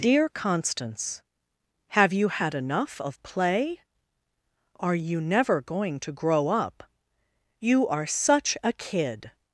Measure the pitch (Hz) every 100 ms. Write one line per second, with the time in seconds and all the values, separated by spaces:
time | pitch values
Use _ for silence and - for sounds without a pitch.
0 | 233 277 311 - 208 170 - - 120 110
1 | - - _ _ _ _ _ _ _ 214
2 | 196 190 208 - 165 143 131 156 285 -
3 | 139 - - 190 180 196 294 349 _ _
4 | _ _ _ _ _ _ _ - 175 175
5 | 160 170 160 208 262 165 - 170 202 143
6 | - 143 160 156 143 220 120 _ - _
7 | _ _ _ _ _ _ 226 262 254 147
8 | 151 - - 294 - - 233 - - 185
9 | 139 110 123 _ _